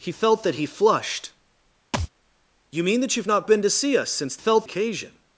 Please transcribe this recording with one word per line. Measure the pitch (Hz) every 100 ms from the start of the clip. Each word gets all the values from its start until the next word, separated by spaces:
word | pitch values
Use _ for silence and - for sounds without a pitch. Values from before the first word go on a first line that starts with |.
He | -
felt | 160 220 220
that | 190
he | 151
flushed. | 147 - 208 151 - - - _ _ _ _ _ _ - - _ _ _ _ _ _
"You | 151
mean | 180 233
that | 254 233
you've |
not | 196 208 208
been | 214
to | 202
see | - 285 226
us | 117
since | - 139
felt | - 220 220
occasion." | 220 175 226 165 101 _ _